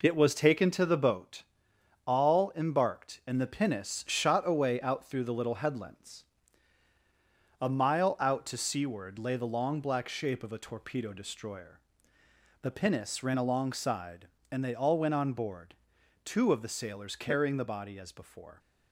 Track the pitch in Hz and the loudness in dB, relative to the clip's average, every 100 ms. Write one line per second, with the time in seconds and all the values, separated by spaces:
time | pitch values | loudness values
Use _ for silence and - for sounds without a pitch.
0 | 156 165 147 - 151 156 185 180 175 165 | 4 6 4 8 6 6 4 4 2 4
1 | 131 95 - - _ _ _ _ _ _ | 4 2 -8 -20 _ _ _ _ _ _
2 | - 127 143 170 196 - 160 143 117 90 | 0 4 6 4 2 -2 0 2 2 0
3 | - - - 127 127 - 208 110 101 - | -14 -14 -4 -2 -2 0 0 0 -4 -10
4 | - - 156 180 180 156 131 123 131 135 | -4 0 4 2 2 2 2 0 -2 -4
5 | - 135 123 117 120 113 151 127 87 - | -4 -4 -2 -2 -2 -2 -2 -4 -12 -16
6 | - - _ _ _ _ _ _ _ _ | -20 -20 _ _ _ _ _ _ _ _
7 | _ _ _ _ _ _ 131 135 135 160 | _ _ _ _ _ _ -2 2 4 4
8 | 190 - 135 131 - 123 - 143 139 107 | 2 2 2 0 -4 -6 -4 -2 -2 -4
9 | 92 101 117 127 117 117 127 151 139 127 | -10 -8 -4 -2 -2 -2 -2 -2 -2 -2
10 | - - 151 127 107 110 - 110 - 127 | -4 -4 -2 -4 -6 -10 -10 -12 -6 -6
11 | 110 98 101 - 110 95 82 92 _ _ | -6 -10 -12 -10 -10 -10 -14 -20 _ _
12 | _ _ _ _ _ _ - - 202 143 | _ _ _ _ _ _ -8 -2 0 0
13 | 101 - 131 127 123 127 135 - 135 104 | -4 -6 -2 0 2 0 -2 -4 -2 -4
14 | 87 87 - _ _ 131 131 117 139 165 | -6 -14 -20 _ _ -6 -4 0 2 2
15 | 156 147 139 120 110 90 82 - _ _ | 2 2 0 -2 -4 -6 -18 -20 _ _
16 | _ _ - 208 240 131 113 - 113 101 | _ _ -4 2 4 2 0 -6 -8 -8
17 | 101 - - 143 143 139 117 104 101 98 | -12 -10 -2 0 2 0 -4 -6 -8 -12
18 | 92 - - - 85 - _ _ _ | -14 -18 -20 -20 -20 -20 _ _ _